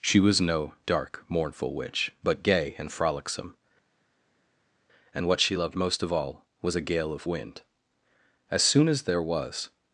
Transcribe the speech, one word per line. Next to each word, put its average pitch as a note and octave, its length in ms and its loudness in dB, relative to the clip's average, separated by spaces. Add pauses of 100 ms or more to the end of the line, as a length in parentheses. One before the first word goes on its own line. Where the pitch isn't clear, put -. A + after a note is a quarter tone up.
She - 180 4
was G2 220 4
no D#2+ 320 0 (140)
dark, D#2 420 -2
mournful D2 460 -2
witch, - 380 -6 (100)
but E2 180 0
gay E2+ 380 2
and D2+ 120 -8
frolicsome; D#2 640 -4 (1600)
and F2 140 -2
what F2+ 140 4
she G2 160 2
loved E2+ 180 -2
most F#2 300 0
of E2+ 80 -2
all C#2+ 340 -4 (160)
was F2 140 -2
a E2+ 60 0
gale D#2 320 -2
of D#2 160 -8
wind. C#2 340 -6 (880)
As F2+ 140 2
soon D3+ 260 6
as D3 140 0
there F2 180 0
was D#2+ 480 -4 (240)